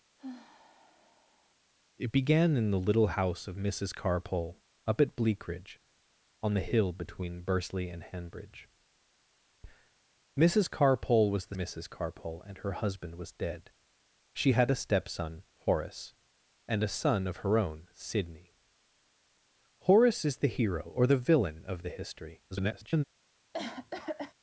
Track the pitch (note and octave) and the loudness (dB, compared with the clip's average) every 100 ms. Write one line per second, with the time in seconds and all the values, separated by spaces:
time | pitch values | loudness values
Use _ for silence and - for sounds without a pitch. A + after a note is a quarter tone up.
0 | _ _ C4 B3 A#3 - - _ _ _ | _ _ -14 -14 -20 -20 -20 _ _ _
1 | _ _ _ _ _ _ _ _ _ _ | _ _ _ _ _ _ _ _ _ _
2 | A#2+ C3+ C3 D#3 E3+ C#3 G#2+ F#2+ F#2+ G#2+ | 0 0 4 4 6 4 2 2 4 4
3 | G#2+ F#2 F#2 F2 - F#2 G2+ - G2 - | 4 2 0 -2 -8 -4 -4 -2 -6 -2
4 | G2 F2 - F2+ E2 - _ _ - A2 | 0 0 0 -4 -4 -10 _ _ -4 2
5 | C#3 - A2+ G#2 - E2+ - - _ _ | 0 2 0 0 -6 -10 -12 -20 _ _
6 | _ _ _ _ G#2+ G#2 - A#2 F#2+ F2 | _ _ _ _ 0 0 2 2 0 -2
7 | F2 - F2+ F2 F2 F#2 - F#2+ F2+ F2 | -10 -6 -6 -6 -2 -2 0 -4 -4 -8
8 | - F2 F2 F2 - - - _ _ _ | -10 -10 -10 -12 -16 -18 -20 _ _ _
9 | _ _ _ _ _ _ - - _ _ | _ _ _ _ _ _ -20 -20 _ _
10 | _ _ _ - E3+ A3 F#3+ - C#3 C3 | _ _ _ 2 4 4 0 2 4 4
11 | - A#2 G#2 G2 - F#2+ F2+ - - - | 4 4 4 2 -4 -6 -6 -6 -12 -6
12 | E2 - E2 E2 G2+ G2 G2+ F#2 G#2 F#2+ | -8 -6 -10 -10 -14 -8 -8 -4 -4 -4
13 | E2+ E2+ F2 - F2+ E2 - _ _ _ | -10 -10 -12 -6 -6 -6 -14 _ _ _
14 | _ _ _ - C#3 A2+ B2 C3+ - G2 | _ _ _ -2 0 2 2 0 0 -2
15 | - - E2 E2 - _ - E2 E2 - | -2 -8 -6 -8 -18 _ 0 0 -2 -12
16 | - _ _ _ _ _ - G#2+ G#2+ - | -16 _ _ _ _ _ -4 -2 -2 0
17 | D3+ G#2 F#2 F2+ G2 A2 F2 D#2 D#2+ - | 0 0 -2 -2 0 2 0 -6 -16 -18
18 | - A2 E2+ E2 - _ _ _ _ _ | -4 -4 -4 -10 -20 _ _ _ _ _
19 | _ _ _ _ _ _ _ _ - G3+ | _ _ _ _ _ _ _ _ 6 6
20 | A#3+ - D3+ - C3 - G#2+ E2+ E2+ - | 6 2 -4 0 -2 2 0 0 -4 2
21 | B2 C3+ B2+ D#3 F2+ D#2 - F#2 F2 - | 4 4 6 4 4 -4 -8 -6 -6 -8
22 | F#2+ - D#2+ E2+ _ F#2+ G2 - - D#3+ | -10 -10 -14 -14 _ -4 -4 -4 -2 -2
23 | C#3+ _ _ _ _ - B3+ - - F4+ | -2 _ _ _ _ -10 -8 -10 -12 -12
24 | - - C#4+ _ | -8 -8 -10 _